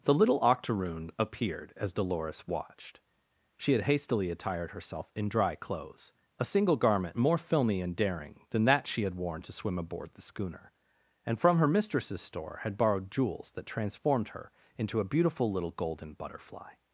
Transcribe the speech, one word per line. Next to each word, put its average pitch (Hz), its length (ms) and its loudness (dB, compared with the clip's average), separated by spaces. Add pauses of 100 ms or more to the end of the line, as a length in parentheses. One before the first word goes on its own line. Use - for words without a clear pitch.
The 143 120 6
little 220 280 4
octoroon 92 760 2
appeared 82 560 -4
as 101 180 -4
Dolores 85 540 -4
watched; - 540 -8 (540)
she - 180 0
had 110 100 2
hastily 123 480 0
attired 85 400 -4
herself - 440 -10
in 107 140 -2
dry 95 240 2
clothes, - 580 -10 (280)
a 120 60 0
single 196 300 2
garment 104 420 2
more 151 220 2
filmy 113 440 2
and 87 160 -4
daring 85 540 -2
than 110 120 2
that 131 240 4
she - 140 -2
had 92 140 0
worn 87 260 -4
to - 100 -14
swim 92 260 -4
aboard 85 360 -8
the - 80 -18
schooner, - 500 -8 (540)
and 113 120 0
from 175 200 6
her 160 100 6
mistress's 147 540 0
store - 420 -10
had 104 140 -4
borrowed 98 340 2
jewels 107 400 -2
that - 140 -10
transformed 110 640 -2
her - 240 -14 (240)
into 110 240 0
a 101 120 -4
beautiful 151 380 2
little 85 200 -2
golden 80 420 -6
butterfly. - 640 -14 (180)